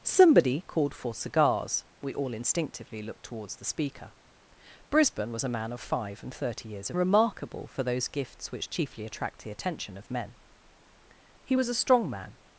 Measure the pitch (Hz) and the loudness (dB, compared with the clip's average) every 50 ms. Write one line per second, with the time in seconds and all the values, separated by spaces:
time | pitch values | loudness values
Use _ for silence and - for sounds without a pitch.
0 | - - - - 370 339 277 196 127 131 127 160 - - - 165 143 143 - - | -6 2 8 8 10 10 10 8 6 6 0 -2 -4 -2 0 0 0 0 -2 -4
1 | - 120 113 - - 120 - 156 151 131 113 101 - - - - - - _ _ | -6 -6 -6 -4 -8 0 2 4 4 6 4 2 -2 -4 -4 -6 -6 -10 _ _
2 | - 139 - - 139 127 120 110 120 - - 170 160 - - - 113 - 113 107 | -8 -6 -2 -2 -2 -2 -4 -2 -2 -2 0 -2 -2 -4 -6 -14 -14 -10 -10 -8
3 | 107 107 - - - - 123 113 107 98 - - 107 - - - 151 139 - - | -8 -8 -10 -12 -12 -10 -8 -8 -8 -10 -12 -8 -8 -8 -4 -4 -4 -4 -6 -10
4 | - - - _ _ - _ _ _ _ - - - - - - - _ - 311 | -18 -18 -18 _ _ -20 _ _ _ _ -20 -20 -20 -20 -20 -20 -8 _ 4 4
5 | 302 - - - 104 117 117 113 135 123 120 113 110 113 120 120 - - 156 127 | 4 4 2 -2 -4 -4 -2 -4 -2 -2 -2 -2 -4 -4 -6 -8 -4 -2 -2 -2
6 | 107 101 101 - - 123 - - 147 123 110 - - 110 107 98 101 - - 180 | -2 -6 -8 -8 -10 -12 -6 -4 -4 -4 -4 -6 -10 -10 -10 -8 -8 -4 -2 0
7 | 180 185 190 214 226 226 - - - - - - - - - - 123 123 123 127 | 2 4 6 6 4 4 0 -8 -10 -10 -8 -10 -10 -8 -4 -2 -2 0 0 -2
8 | 123 - - 147 131 - - - - - - 107 - - - - 117 - - - | -2 -4 -4 -4 -4 -4 -8 -14 -12 -10 -8 -8 -8 -6 -4 -4 -4 -4 -4 -10
9 | 107 113 - - - 101 - - - 110 104 - - 185 160 - - - 92 98 | -10 -10 -6 -6 -6 -6 -6 -10 -12 -12 -10 -4 -4 -4 -4 -4 -10 -10 -12 -14
10 | - - 127 123 107 101 - - - - - - _ - - _ - - - - | -10 -6 -6 -6 -4 -6 -12 -20 -20 -20 -20 -20 _ -20 -20 _ -20 -20 -20 -20
11 | - - - - - - - - - - 262 262 254 233 240 - - - 254 240 | -20 -20 -20 -20 -20 -20 -20 -20 -2 0 0 2 2 0 -2 -4 4 4 4 4
12 | 220 151 110 98 95 98 - - _ - _ | 4 0 -4 -6 -8 -12 -16 -20 _ -20 _